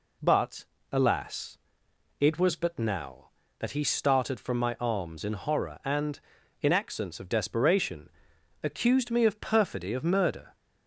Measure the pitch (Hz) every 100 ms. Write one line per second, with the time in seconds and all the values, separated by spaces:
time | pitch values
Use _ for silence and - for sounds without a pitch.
0 | _ _ 151 131 120 - - _ _ 139
1 | 127 82 - - - - _ _ _ _
2 | _ _ 147 156 180 156 170 - 113 92
3 | 69 65 - _ _ _ 113 143 143 -
4 | 143 135 123 127 - 120 120 120 120 107
5 | 85 80 104 101 - 151 85 73 135 147
6 | 151 143 _ _ _ _ 147 180 - -
7 | 98 - 95 113 - 117 139 190 - 76
8 | - _ _ _ _ _ 151 - 240 262
9 | 240 233 226 - - 220 196 98 90 127
10 | 156 190 170 73 71 _ _ _